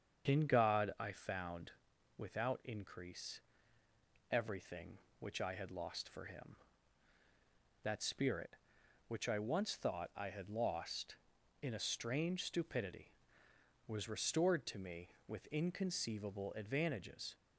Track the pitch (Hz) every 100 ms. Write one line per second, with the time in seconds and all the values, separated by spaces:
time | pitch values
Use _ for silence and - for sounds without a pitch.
0 | _ _ - 143 151 123 110 107 104 -
1 | 107 98 - 95 87 87 - - _ _
2 | _ - 104 110 123 127 - 107 95 -
3 | 90 87 - - _ _ _ - _ _
4 | _ _ _ 123 110 98 - 87 90 95
5 | - _ 107 - 95 92 92 90 85 -
6 | - 90 95 90 - - - _ _ _
7 | _ _ _ _ _ _ _ _ 107 107
8 | - - 135 87 82 - _ - - -
9 | _ 113 - 107 110 170 214 - - 90
10 | 87 - 101 98 92 107 113 85 - -
11 | - - _ _ _ _ 139 110 - -
12 | 117 135 170 180 - 170 160 127 98 -
13 | - _ _ - - - _ _ - 107
14 | 104 107 - 160 180 170 - 101 92 85
15 | 87 - - 107 - 151 175 - 190 -
16 | - 107 104 98 98 110 104 139 165 110
17 | 87 - - - _